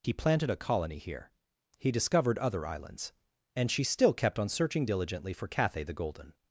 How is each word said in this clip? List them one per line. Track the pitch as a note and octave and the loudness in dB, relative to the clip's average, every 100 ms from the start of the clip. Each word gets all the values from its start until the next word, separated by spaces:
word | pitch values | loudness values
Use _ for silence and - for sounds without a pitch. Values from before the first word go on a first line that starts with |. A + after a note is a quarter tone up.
He | - | -4
planted | - D#3+ D#3+ D3 | 0 2 2 2
a | |
colony | F#2+ - A2 D#2+ D2 | -2 0 0 0 -6
here. | - C2 - _ _ _ _ _ | -8 -10 -12 _ _ _ _ _
He | C3+ | -2
discovered | A#2 - F3 B2 A2 | 0 2 4 4 4
other | B2+ F#2+ | 2 0
islands. | D2+ D2+ C#2+ - - _ _ _ _ | -4 -6 -10 -12 -14 _ _ _ _
And | - B2 | -2 0
she | - | 0
still | C3+ - B3 | -2 4 4
kept | B2+ G#2+ - | 4 0 0
on | G#2 | -2
searching | - E3 D#3+ | 0 0 0
diligently | B2 F#2+ F2+ F2 F#2 | 0 0 0 -4 -6
for | F#2 - | -8 -4
Cathay | - A2 - | 0 0 -2
the | D2+ | -6
Golden. | D#2 D#2+ - C#2+ _ _ | -4 -6 -6 -18 _ _